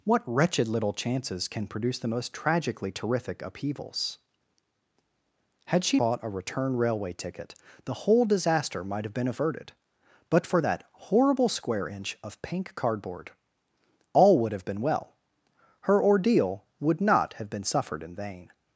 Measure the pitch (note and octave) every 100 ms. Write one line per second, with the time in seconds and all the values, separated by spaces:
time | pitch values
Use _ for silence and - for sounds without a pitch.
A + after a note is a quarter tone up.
0 | G3+ A#3 - A#2+ E3+ - A2+ A2+ G#2+ G#2
1 | A#2+ C3 B2+ F#2 - A2+ G#2 A2 A#2+ B2+
2 | A#2 A#2+ A#2+ - D3+ E3+ - - G2 -
3 | G#2+ B2 - F2+ F#2+ - C#3 C3+ - -
4 | - - _ _ _ _ _ _ _ _
5 | _ _ _ _ _ _ - F3+ - C#4
6 | A#2 A#2+ A2+ F#2+ - - C3+ B2 A#2 A2
7 | F#2+ F2 F2+ - - - - - - A#2+
8 | - A#3 A3+ G3+ E3 D#3+ - F#2 F#2+ G#2
9 | G#2 B2 B2 A2+ D#3+ C3 - _ _ _
10 | _ _ _ E3 - F3 C#3 F2 - _
11 | - G#3 C4+ C4+ A#3+ - - G#2+ E2 G2+
12 | F#2+ - G#2+ - - F3 F#3 - B2 A2
13 | F#2+ F2 D#2 _ _ _ _ _ _ _
14 | _ C#3+ G3 D#3+ A2 G2+ F#2 G2 C3 C3
15 | - _ _ _ _ _ _ _ - G3+
16 | G3+ G3+ G3 G#3 F#2+ G2 _ _ C#3+ E3
17 | G3+ D#3 D#2 - G#2+ G#2+ G2 D3 - D#2
18 | D#2+ F2+ G2+ F2+ F2 _ _